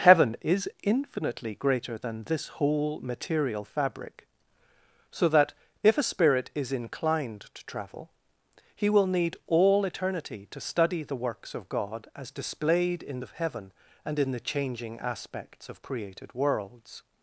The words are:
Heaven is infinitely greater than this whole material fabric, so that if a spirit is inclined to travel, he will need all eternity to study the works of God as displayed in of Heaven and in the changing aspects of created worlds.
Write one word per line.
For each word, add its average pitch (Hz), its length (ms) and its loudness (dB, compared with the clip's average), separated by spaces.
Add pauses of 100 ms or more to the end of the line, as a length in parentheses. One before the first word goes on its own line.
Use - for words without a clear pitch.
Heaven 165 400 8
is 185 260 0 (140)
infinitely 156 720 -2
greater 127 420 0
than 113 280 -6
this 156 240 -4 (100)
whole 151 460 0
material 127 600 -2
fabric, - 640 -6 (880)
so - 180 2
that 147 240 6 (300)
if 214 120 6
a - 140 -2
spirit 139 460 2
is 131 160 -2
inclined 127 840 -4
to - 120 -16
travel, - 440 -10 (680)
he 208 140 0
will 208 160 6
need 180 400 0
all 196 400 6
eternity 175 640 -6
to - 100 -12
study 165 440 0
the 127 180 -4
works 120 320 -4
of 110 160 -8
God 110 460 -4
as 135 160 -10
displayed 175 720 -2
in 127 200 -8
of 117 80 -14
Heaven 123 400 -6 (340)
and 151 140 -2
in 135 140 0
the 120 120 -6
changing 120 540 -4
aspects - 680 -8
of 117 140 -14
created 107 540 -8
worlds. 120 680 -4 (220)